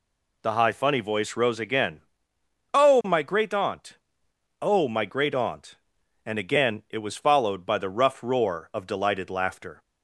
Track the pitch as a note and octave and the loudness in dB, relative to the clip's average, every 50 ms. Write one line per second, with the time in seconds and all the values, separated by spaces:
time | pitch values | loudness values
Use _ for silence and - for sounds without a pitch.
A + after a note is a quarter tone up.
0 | _ _ _ _ _ _ _ _ _ A2+ G#2+ A2+ A#2 A2+ G#2 - C3 C#3+ D3 B2+ | _ _ _ _ _ _ _ _ _ -2 0 2 2 2 2 0 0 0 0 0
1 | G2 G#2 G#2+ G#2+ G#2+ - - A2+ A#2+ B2 A2+ A2 A2+ G#2 C3 C3+ A#2 F2+ D#2 D2+ | -2 0 0 0 -2 -2 0 0 0 0 0 -2 -6 -2 0 0 0 -2 -4 -12
2 | _ _ _ _ _ _ _ _ _ _ _ _ _ _ - C#4+ D4 C#4+ C#4 B3 | _ _ _ _ _ _ _ _ _ _ _ _ _ _ 2 4 6 6 6 4
3 | A3+ G3 E3+ D#3+ D3 - F3+ G#3+ A3 - G#3+ G3+ F#3+ C3 F#2 D2+ _ - - _ | 4 2 0 0 0 0 -2 -2 -2 -2 -2 -2 -2 -2 -4 -6 _ -20 -20 _
4 | _ _ _ _ _ _ _ _ _ _ _ _ - F#3 G#3 - D3+ B2 A2 A2 | _ _ _ _ _ _ _ _ _ _ _ _ -2 2 2 2 2 2 0 -2
5 | G#2+ F#2 - C3 D3 D3 C3+ C3 A#2 G2 D#2 D2+ - - - _ _ _ _ _ | -2 -2 -2 -2 -2 0 0 -2 -2 -2 -4 -8 -16 -20 -20 _ _ _ _ _
6 | _ _ _ _ _ A2 A2 G#2+ G2 F2+ C#3 D3 C#3 A#2+ G#2+ G#2+ _ _ - A2 | _ _ _ _ _ -6 -6 -6 -4 0 0 2 2 0 -2 -6 _ _ -10 -8
7 | G#2 G#2 - - _ D3 D3 C#3+ A#2+ G#2 G2 F#2 F2 G#2 G#2+ G2 G2 F#2+ F#2+ A2 | -8 -8 -10 -2 _ 2 4 4 2 0 -2 -4 -2 -2 -2 -2 -2 -4 0 2
8 | C3 C3+ - - - A#2 C3 B2+ A2+ G2 F2 D#2+ - - - A2 F#2+ F#2 G#2 F#2+ | 2 2 0 -2 -4 -2 2 2 2 2 0 -4 -10 -10 -10 -10 -6 -6 -4 -2
9 | G2+ G2+ G#2 F#2+ F2+ F2 F#2+ F#2 F#2 F#2+ - - - F2+ D2+ - _ _ _ _ | 0 0 0 -2 -4 -6 -4 -2 -2 -2 -4 -8 -18 -18 -18 -20 _ _ _ _